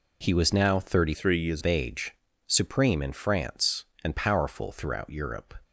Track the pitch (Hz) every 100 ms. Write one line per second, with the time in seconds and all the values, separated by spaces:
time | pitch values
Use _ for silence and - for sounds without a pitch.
0 | _ _ - 87 87 101 101 95 - 95
1 | 80 76 98 87 82 78 85 82 60 -
2 | - _ _ _ - - 101 - 135 80
3 | 69 - - 98 - - - - - _
4 | 82 - 107 101 71 - 104 - 73 53
5 | - 73 73 57 - - _